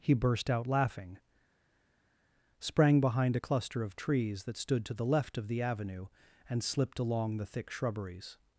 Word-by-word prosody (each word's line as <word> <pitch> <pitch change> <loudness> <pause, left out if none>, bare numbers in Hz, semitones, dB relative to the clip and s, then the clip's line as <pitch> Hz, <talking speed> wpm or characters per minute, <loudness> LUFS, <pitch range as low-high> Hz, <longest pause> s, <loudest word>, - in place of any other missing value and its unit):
He 145 - +6
burst 120 -1 +1
out 120 -2 +1
laughing, 115 -8 -1 1.4
sprang 145 -3 +6
behind 130 -1 +3
a 125 - +1
cluster 125 -3 -2
of 100 -3 -6
trees 110 -9 -1
that 115 0 -8
stood 130 -6 -1
to - - -6
the 115 0 -4
left 135 -2 +1
of 105 - -7
the 120 +1 -2
avenue 100 -6 -4 0.4
and 120 -2 -2
slipped 135 +2 -1
along 115 -3 -1
the 105 - -6
thick 110 +4 -8
shrubberies. 100 -7 -6
120 Hz, 170 wpm, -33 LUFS, 105-130 Hz, 1.4 s, He